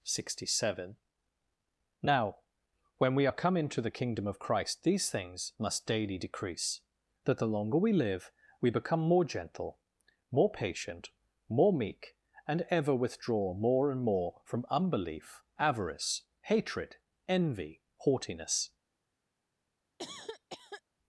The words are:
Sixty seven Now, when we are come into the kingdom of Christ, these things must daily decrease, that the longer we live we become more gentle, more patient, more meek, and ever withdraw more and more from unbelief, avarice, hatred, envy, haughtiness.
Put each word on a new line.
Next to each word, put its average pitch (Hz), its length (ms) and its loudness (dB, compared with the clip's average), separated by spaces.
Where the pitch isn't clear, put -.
Sixty - 460 -6
seven 95 460 -2
Now, 131 360 2
when 131 180 4
we 139 120 6
are 131 60 4
come 185 240 2
into 151 260 0
the 110 80 -2
kingdom 110 360 -2
of 101 140 -4
Christ, - 440 -2
these 185 260 2
things 92 480 -8
must - 280 -2
daily 107 320 0
decrease, - 640 -6
that 127 140 2
the 117 100 2
longer 107 300 0
we 220 140 4
live 107 400 0
we 123 100 4
become 117 300 0
more 170 240 6
gentle, 85 540 -6
more 175 200 4
patient, 87 580 -8
more 160 260 6
meek, - 420 -6
and 151 240 -2
ever 151 240 2
withdraw 110 600 0
more 127 360 2
and 131 120 -2
more 95 420 0
from 120 260 -4
unbelief, 123 720 -2
avarice, 110 680 -2
hatred, - 560 -2
envy, 135 540 -2
haughtiness. - 720 -2